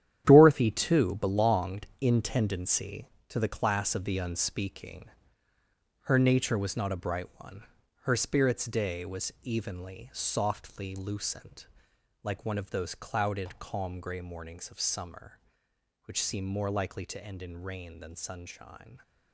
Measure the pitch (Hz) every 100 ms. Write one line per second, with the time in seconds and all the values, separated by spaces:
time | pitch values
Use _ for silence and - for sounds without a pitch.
0 | _ _ - 143 156 - 117 - - 165
1 | 95 101 98 101 113 98 92 98 - -
2 | 131 120 - 131 104 92 90 - 98 98
3 | - _ _ 117 107 - 110 101 101 101
4 | 98 92 87 87 - - 98 - - 87
5 | - _ _ _ _ _ _ _ _ _
6 | - 131 127 127 - 110 98 - 98 92
7 | 90 87 - - 90 95 - _ _ _
8 | - 123 - 147 135 117 - 113 101 87
9 | 87 95 - - 123 113 104 90 92 95
10 | 123 - - - 104 - - - 95 95
11 | 95 104 - - - - - - _ _
12 | _ _ 104 101 110 104 101 98 87 -
13 | - 113 104 98 90 - - 104 92 90
14 | 90 90 87 85 82 85 - - - -
15 | 87 78 - - _ _ _ _ _ _
16 | - 104 - 104 95 101 101 101 95 -
17 | 90 95 104 95 90 85 92 92 87 82
18 | 82 85 - 90 87 - - - - 131
19 | _ _ _